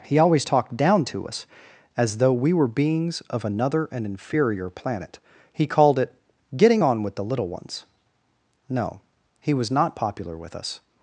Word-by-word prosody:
He 145 - +2
always 160 -4 +5
talked - - 0
down - - +4
to - - -7
us - - -8 0.5
as 115 -3 0
though 130 +1 +5
we 130 +6 +2
were 155 -7 +3
beings 160 +7 -1
of 120 -3 -4
another 130 +9 -1
and 120 -4 -6
inferior 100 -2 -2
planet. - - -8 0.3
He 155 - 0
called 145 -2 +5
it, 125 - -1 0.4
"Getting 220 - +6
on 110 -4 +2
with 100 -1 -6
the 100 - -5
little 120 -1 -3
ones." 90 - -10 0.8
No, - - -4 0.4
he 150 - 0
was 120 -5 -1
not - - +1
popular 85 -1 -5
with 85 +1 -14
us. - - -7
130 Hz, 175 wpm, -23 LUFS, 105-155 Hz, 0.8 s, Getting